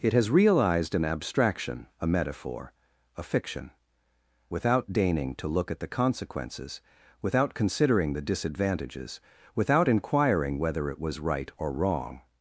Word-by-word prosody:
It 115 -1 +2
has 120 -3 +4
realized 130 - +5
an 80 -4 +2
abstraction, 80 -5 -1
a 80 - -3
metaphor, 75 -7 -3 0.4
a - - -9
fiction; - - -4 0.8
without 120 -4 +1
deigning 80 -9 0
to - - -7
look - - -1
at - - -5
the - - -6
consequences, 125 0 -3 0.4
without 135 +2 +2
considering 105 - +2
the 75 +1 -5
disadvantages, 80 -4 -3 0.3
without 155 +4 +4
inquiring 110 - +2
whether 80 -2 -2
it 70 - -10
was 80 0 -5
right 75 -4 -3
or 75 - -3
wrong. 65 -5 -2
85 Hz, 135 wpm, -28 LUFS, 75-120 Hz, 0.8 s, realized